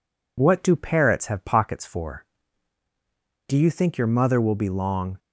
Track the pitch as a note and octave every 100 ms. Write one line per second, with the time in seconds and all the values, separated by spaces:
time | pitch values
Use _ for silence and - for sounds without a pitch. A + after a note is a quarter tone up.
0 | _ _ _ - C#3+ F#3 - E3+ - D#3+
1 | C3+ F#2 - G2+ - A2+ G#2+ - - F2+
2 | D#2+ C2+ _ _ _ _ _ _ _ _
3 | _ _ _ _ - C#3 E3 - F3+ -
4 | A2+ A#2 B2+ B2 A2 G#2+ G2+ F#2+ F#2+ F#2+
5 | F#2 F#2 _